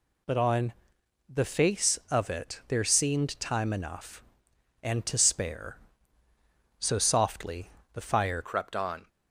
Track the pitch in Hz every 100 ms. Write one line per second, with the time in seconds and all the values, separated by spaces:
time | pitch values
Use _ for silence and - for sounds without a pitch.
0 | _ _ - 123 120 117 120 - _ _
1 | _ _ _ 135 127 - 165 208 - -
2 | _ 127 104 85 - - - 120 104 -
3 | 143 143 143 - - 117 110 104 82 85
4 | - - - _ _ _ _ _ 113 117
5 | - 113 - - 87 76 - - - _
6 | _ _ _ _ _ _ _ _ - 110
7 | - 117 107 - - 87 98 - _ -
8 | - 113 98 87 - 101 - 104 95 80
9 | - _ _